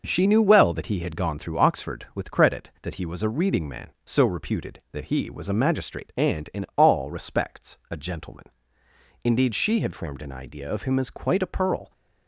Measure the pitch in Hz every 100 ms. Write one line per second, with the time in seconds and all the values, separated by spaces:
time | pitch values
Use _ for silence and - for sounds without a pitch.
0 | - - 196 214 202 208 95 80 - 98
1 | 85 80 85 76 - 80 143 - - 60
2 | - - - - 147 69 - _ 90 -
3 | 85 85 107 123 190 117 76 60 - _
4 | - - 120 87 - 98 - - _ 76
5 | - 147 - - 85 101 139 127 - -
6 | - - 147 80 76 101 98 - 156 82
7 | 69 85 - - - - - - _ 78
8 | 90 82 - - - _ _ _ _ _
9 | _ _ 120 117 131 107 - 220 120 -
10 | 78 67 76 65 65 71 71 104 131 131
11 | 131 - - 185 185 - 190 101 - _
12 | _ _